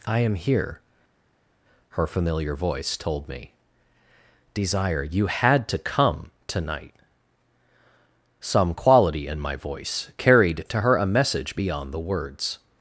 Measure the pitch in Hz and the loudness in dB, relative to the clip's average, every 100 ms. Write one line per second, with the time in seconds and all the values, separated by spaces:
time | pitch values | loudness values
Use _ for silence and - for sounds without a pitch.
0 | - 117 113 98 135 120 - - _ _ | 0 0 0 0 0 0 -2 -10 _ _
1 | _ _ _ _ _ _ _ _ _ - | _ _ _ _ _ _ _ _ _ -4
2 | 85 95 85 80 76 73 87 69 - - | -2 0 0 -2 -4 -2 -4 -4 -6 -6
3 | 85 76 69 64 - _ _ _ _ _ | -4 -4 -6 -12 -14 _ _ _ _ _
4 | _ _ _ _ _ - 95 98 95 76 | _ _ _ _ _ -4 -2 0 0 -2
5 | 73 87 98 - 123 139 113 - - - | -2 -2 -2 2 4 4 0 -6 -2 2
6 | 135 78 - _ - 95 78 76 - _ | 2 0 -12 _ -6 -6 -4 -8 -12 _
7 | _ _ _ _ _ _ _ _ _ _ | _ _ _ _ _ _ _ _ _ _
8 | _ _ _ _ - 107 87 80 135 131 | _ _ _ _ 0 2 2 2 6 6
9 | 87 78 71 76 71 69 73 67 69 - | 6 0 -6 -6 -6 -6 -8 -8 -8 -10
10 | - - 131 123 92 82 - 117 117 107 | -12 0 6 8 6 0 -4 -2 2 2
11 | 98 113 139 85 69 - 98 73 69 78 | 2 2 0 -2 -4 -4 -2 -4 -6 -8
12 | 82 87 71 67 - - _ _ | -4 -4 -6 -8 -10 -10 _ _